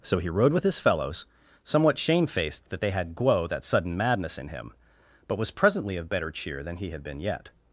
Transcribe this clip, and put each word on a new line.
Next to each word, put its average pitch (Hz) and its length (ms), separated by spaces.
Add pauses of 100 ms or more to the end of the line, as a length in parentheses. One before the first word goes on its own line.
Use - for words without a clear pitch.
So - 180
he 85 100
rode 110 240
with 170 100
his 196 160
fellows 76 460 (380)
somewhat 156 360
shamefaced 156 680
that 90 120
they 104 80
had 90 240
guo 98 340
that 80 160
sudden 87 320
madness 101 440
in 67 80
him; 62 260 (560)
but 107 100
was 110 140
presently 170 460
of 82 100
better 82 240
cheer 71 320
than 85 140
he 90 140
had 76 120
been 71 160
yet. 82 320 (220)